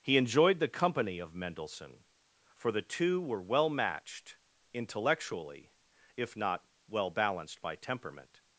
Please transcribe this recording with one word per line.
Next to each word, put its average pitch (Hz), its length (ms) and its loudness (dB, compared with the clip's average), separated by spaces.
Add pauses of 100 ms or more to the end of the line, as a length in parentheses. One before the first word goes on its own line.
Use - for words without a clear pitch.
He 139 160 4
enjoyed 147 420 6
the 156 80 2
company 123 520 0
of 85 160 -8
Mendelssohn, 78 680 -8 (520)
for 117 160 0
the 104 100 0
two 180 400 0
were 117 200 -4
well 139 280 2
matched, 110 680 -4 (360)
intellectually, 107 1000 -4 (440)
if 120 200 -6
not 98 300 -2 (220)
well 101 220 0
balanced 90 520 -2
by 80 140 -4
temperament. 73 640 -10 (160)